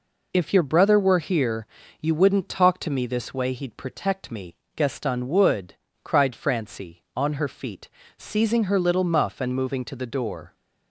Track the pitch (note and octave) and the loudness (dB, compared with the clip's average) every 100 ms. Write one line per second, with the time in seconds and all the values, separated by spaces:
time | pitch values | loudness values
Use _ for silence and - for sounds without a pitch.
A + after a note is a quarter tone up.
0 | _ _ _ F#3 D#3+ F#3+ C#3+ D#3+ G3+ G#3 | _ _ _ -2 2 2 4 2 4 4
1 | F#3+ F3+ - F3 B2 A2+ A2 - - _ | 4 0 0 0 0 -2 -8 -20 -20 _
2 | D#3 D#3 F#3+ G3 F#3 - F#3 F3+ - C3+ | -2 4 4 4 -2 2 2 2 -4 -2
3 | B2 B2 - C3 B2+ B2+ C3+ - C3+ - | -2 -4 -4 -4 -2 -2 -8 -8 -12 -4
4 | G3 F#3+ - A2+ F2+ _ _ - C#3+ - | -4 -4 -6 -8 -8 _ _ -2 -2 0
5 | C#3 B2 B2 F3+ F#3 A2 F2+ - _ _ | -2 -2 0 2 4 2 -6 -20 _ _
6 | - D3+ C#3 - D3 A#2+ G#2+ - F2+ E2 | 0 2 2 0 -2 -2 -4 -12 -12 -14
7 | _ - D3 C#3+ D3 - A#2 G2 - _ | _ -4 -2 -2 -4 -4 -10 -10 -16 _
8 | - _ - G#3+ A3 A#3 F#3+ G3 F3 F#3 | -20 _ -6 0 2 2 2 2 2 0
9 | F3+ E3 A2+ - B2 B2+ C3 C3 B2 B2 | 2 0 0 -2 -4 -2 -2 -4 -6 -8
10 | B2 C3 A#2 F2 - _ _ _ _ | -6 -4 -4 -6 -12 _ _ _ _